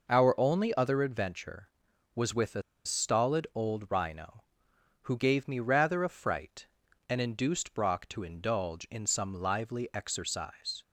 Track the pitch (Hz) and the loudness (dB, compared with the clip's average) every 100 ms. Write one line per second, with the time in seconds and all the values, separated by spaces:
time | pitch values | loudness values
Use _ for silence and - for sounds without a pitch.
0 | - 123 127 - 131 175 226 165 127 135 | 4 6 6 6 2 4 0 0 2 2
1 | 139 113 95 85 - - - _ _ _ | 0 -2 -4 -4 -12 -14 -18 _ _ _
2 | _ - 117 113 107 104 - _ - - | _ -2 0 2 0 -2 -10 _ -6 -2
3 | - 110 123 160 156 113 110 110 101 95 | 2 2 4 0 -2 -4 -2 -2 0 0
4 | 85 78 80 113 _ _ _ _ _ _ | 0 -6 -14 -18 _ _ _ _ _ _
5 | - 120 131 139 139 127 117 139 160 180 | -4 2 4 2 0 -4 2 4 4 2
6 | 180 - 113 78 - - - _ _ _ | -4 -2 -2 -2 -6 -20 -20 _ _ _
7 | - 127 123 110 131 175 - - 101 90 | -4 -2 -2 0 0 0 -4 0 0 0
8 | - - 87 85 113 110 90 82 - 113 | -4 -8 -8 -4 -2 0 -2 -6 -10 -6
9 | 104 - 98 92 92 101 110 120 120 104 | -2 -2 -4 -2 0 0 -2 -6 -4 -6
10 | - - - 98 76 - - - _ | -6 -6 -4 -6 -8 -8 -8 -8 _